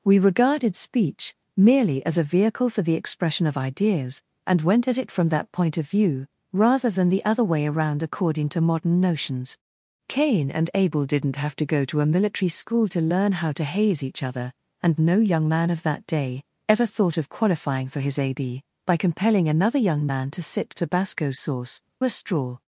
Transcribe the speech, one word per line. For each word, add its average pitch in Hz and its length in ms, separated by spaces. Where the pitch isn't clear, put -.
We 202 140
regarded 226 580
speech - 600
merely 196 520
as 160 100
a 170 60
vehicle 214 480
for - 100
the 160 140
expression - 500
of 147 120
ideas, 135 680
and 180 140
went 208 260
at 247 100
it - 140
from 165 180
that 156 220
point 170 260
of 156 80
view, 156 400
rather 240 380
than 180 200
the 185 140
other 220 200
way 156 240
around 151 340
according 156 480
to 160 120
modern 165 380
notions. 147 600
Cain 240 420
and 160 240
Abel 165 320
didn't 143 300
have 143 220
to 151 100
go 143 180
to 151 140
a 147 80
military 185 420
school 226 400
to 175 120
learn 185 320
how 165 180
to 151 120
haze 180 380
each 135 220
other, 127 300
and 165 160
no 170 220
young 170 280
man 165 220
of 165 140
that - 240
day 135 360
ever 233 200
thought 180 300
of 151 120
qualifying 143 580
for 139 120
his 139 180
A 135 160
B 131 320
by 175 100
compelling 185 540
another 190 300
young 151 280
man 135 240
to 175 120
sip - 300
Tabasco 170 580
sauce 127 500
a 254 80
straw. 127 460